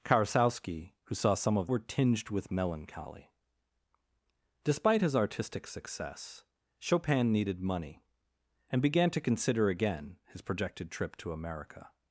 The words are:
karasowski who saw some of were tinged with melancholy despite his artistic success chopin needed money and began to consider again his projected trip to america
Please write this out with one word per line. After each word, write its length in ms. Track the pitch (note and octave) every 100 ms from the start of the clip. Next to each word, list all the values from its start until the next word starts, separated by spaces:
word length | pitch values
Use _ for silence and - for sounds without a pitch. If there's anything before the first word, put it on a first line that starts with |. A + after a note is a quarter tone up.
karasowski 880 | - A#2+ G#2 B2 A#2+ - - D#2+ E2+ _
who 100 | -
saw 180 | A2+ G#2+
some 240 | F#2+ A2+ G#2
of 120 |
were 140 | F2+ B2
tinged 500 | - - B2+ A2 -
with 220 | G2+ -
melancholy 800 | F#2 F#2 D#2 D#2 - - E2+ - _ _ _ _ _ _ _ _ _ _ _ _ _
despite 380 | - C#3+ A3 A3
his 140 | F3
artistic 520 | C3+ G#2 - A2 - -
success 760 | - - - D2+ - - - _ _ _ _
chopin 520 | - F3 E3 C#3 A#2+
needed 300 | G#2+ G2 F2+
money 400 | F#2 F#2 D2+ - _ _ _ _ _ _ _
and 120 | B2+
began 280 | C#3+ E3 F3
to 100 | D#3+
consider 480 | C3 A2+ - A2+ G#2
again 480 | F2 G#2+ E2 D2 F2+ _
his 140 | -
projected 500 | - F#2 F#2 - E2+
trip 240 | - F2 -
to 140 | F2
america 600 | D#2+ E2 D#2 C#2+ - - _ _